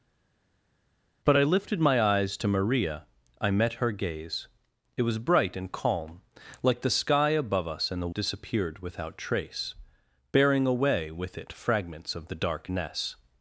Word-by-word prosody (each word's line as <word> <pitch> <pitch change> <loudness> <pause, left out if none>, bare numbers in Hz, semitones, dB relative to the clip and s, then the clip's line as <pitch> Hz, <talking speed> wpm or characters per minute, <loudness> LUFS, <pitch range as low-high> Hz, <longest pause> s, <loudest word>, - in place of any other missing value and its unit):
But 145 -1 +7
I 140 - +7
lifted 190 +5 +1
my 140 -6 +5
eyes 100 -2 +3
to 105 - 0
Maria, 100 - 0 0.3
I 100 - +2
met 115 +4 +2
her 120 -1 0
gaze. 85 -5 -5 0.5
It 125 - +2
was 115 -1 0
bright 115 - +3
and 95 0 -7
calm, 85 +2 -3 0.4
like 125 -1 +3
the 130 - 0
sky 145 +6 +4
above 110 - +1
us 80 +3 -2
and 90 -1 -4
the 85 0 -5
disappeared 100 -3 -3
without 85 -3 -8
trace, - - -3 0.6
bearing 140 -1 +5
away 125 - +2
with 90 +3 -8
it - - -10
fragments 85 -9 -2
of 85 -1 -11
the - - -6
dark - - -3
ness. 90 -4 -3
100 Hz, 155 wpm, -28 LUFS, 90-130 Hz, 0.6 s, But